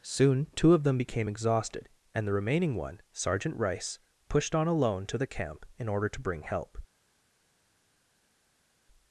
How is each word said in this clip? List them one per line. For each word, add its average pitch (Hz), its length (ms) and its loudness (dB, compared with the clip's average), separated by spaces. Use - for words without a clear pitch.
Soon 135 520 2
two 165 180 6
of 160 100 4
them 139 140 2
became 120 340 -2
exhausted, 110 600 -2
and 107 140 -2
the 101 60 0
remaining 127 420 0
one, 78 260 -6
Sergeant - 440 -2
Rice, 95 420 -4
pushed - 240 0
on 160 140 2
alone 117 400 0
to - 100 -4
the 127 100 -2
camp 76 380 -8
in 110 100 -4
order 101 180 0
to - 140 -6
bring 85 220 -4
help. - 340 -6